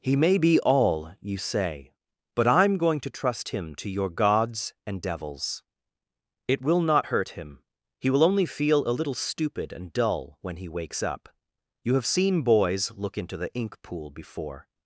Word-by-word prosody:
"He 135 +1 +2
may 170 +7 +5
be 165 -1 +6
all 85 - +2
you 100 0 -5
say, 80 -9 -3 0.4
but 120 0 +3
I'm 190 +9 +6
going 165 -3 +2
to 140 - -7
trust 125 -5 -3
him 80 -8 -6
to 90 - -8
your 95 -1 -2
Gods 110 +4 +1
and 95 -4 -7
devils." 75 -7 -5 0.9
"It 130 0 +1
will 165 +6 +3
not 155 -3 +3
hurt - - -1
him. 70 -2 -14 0.3
He 130 - 0
will 140 +3 +4
only 190 +3 +5
feel 150 -2 +1
a 120 - +2
little 140 +1 -2
stupid 150 +4 -3
and 90 -2 -12
dull 75 - -1
when 90 -2 -7
he 90 0 -10
wakes 85 -1 -6
up. - - -5 0.5
You 125 +3 +1
have 135 - +1
seen 185 - +2
boys 100 -5 +3
look 100 0 -7
into - - -6
the - - -5
ink 115 -3 -6
pool 75 -4 -10
before." - - -11
115 Hz, 180 wpm, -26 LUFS, 90-150 Hz, 0.9 s, be